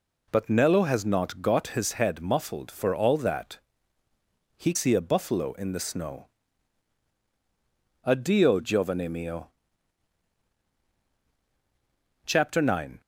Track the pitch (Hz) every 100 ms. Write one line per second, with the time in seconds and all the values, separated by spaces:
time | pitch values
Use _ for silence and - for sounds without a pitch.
0 | _ _ _ 110 - 110 151 190 170 123
1 | 104 98 90 95 98 120 - - 101 -
2 | 110 82 87 147 - 78 65 - 101 82
3 | 110 151 110 71 - - _ _ _ _
4 | _ _ _ _ _ _ 170 170 131 104
5 | 85 175 - 101 71 64 98 90 - 92
6 | 78 67 - _ _ _ _ _ _ _
7 | _ _ _ _ _ _ _ _ _ _
8 | 127 131 123 208 160 95 80 104 92 90
9 | 85 85 85 82 - _ _ _ _ _
10 | _ _ _ _ _ _ _ _ _ _
11 | _ _ _ _ _ _ _ _ _ _
12 | _ _ - 160 151 170 143 87 69 64